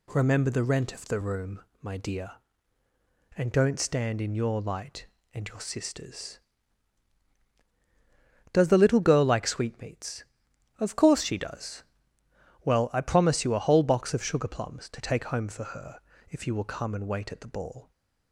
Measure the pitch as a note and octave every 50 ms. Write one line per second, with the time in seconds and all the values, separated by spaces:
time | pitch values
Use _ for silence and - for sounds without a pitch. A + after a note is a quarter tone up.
0 | _ - - D3 C3 C3 C3+ C#3 C3+ C3 A#2+ C3+ A#2+ B2 C#3 C3+ B2+ - - -
1 | - - A#2 G#2 G2 G2+ G2 F#2+ F#2 F#2+ G2+ G2 - _ _ _ - G2+ F#2+ F#2+
2 | - G2+ F#2+ F#2+ F2+ - - _ _ _ _ _ _ _ _ _ _ _ _ _
3 | _ _ _ _ _ _ - - B2+ A#2+ - C3+ C3+ C#3 C#3 - - - - C3
4 | A#2 A2+ A2 G#2+ A2 G#2 G#2 G#2+ A#2 A2+ A2 G#2+ G2+ G#2 F#2+ F#2 G#2 C#3+ _ -
5 | - _ _ _ _ _ _ A2+ G#2 - - G#2+ - - - G#2+ - - - -
6 | - - - - - - - _ _ _ _ _ _ _ _ _ _ _ _ _
7 | _ _ _ _ _ _ _ _ _ _ _ _ _ _ _ _ _ _ _ _
8 | _ _ _ _ _ _ _ _ _ - - F3+ F3+ D#3+ G3 F#3 G3 G#3+ A#3+ A3+
9 | E3 E3+ D3+ D3 C#3+ C3 A#2+ A2+ - - - - B2 A2+ - - - F2+ - _
10 | - - - - - _ _ _ _ _ _ _ _ _ _ _ A3 G3+ - -
11 | D#4 D#4 D4+ - - - - F#2+ - - - - - - - - - _ _ _
12 | _ _ _ _ _ _ _ _ _ _ _ _ _ C#3 B2 A#2 A#2 - - B2+
13 | C3 - - F3 F3 E3+ D3 - - B2+ A2+ G#2 - - D3 D#3+ D3+ C3+ C3 B2
14 | - - - C3 - - - C3+ B2 - - - A2 - - C3 - - - -
15 | - - C3 A#2+ - - - A#2+ A2 G#2 - - A2 - - - - - - -
16 | _ _ _ - _ _ - - - B2 A2+ G#2+ G2 - - - A#2+ A2 G#2 G2+
17 | G2+ G2+ G2+ G2+ G#2+ - - - - A#2 - G#2 F2+ - - C3 - _ _ _
18 | _ _ _ _ _ _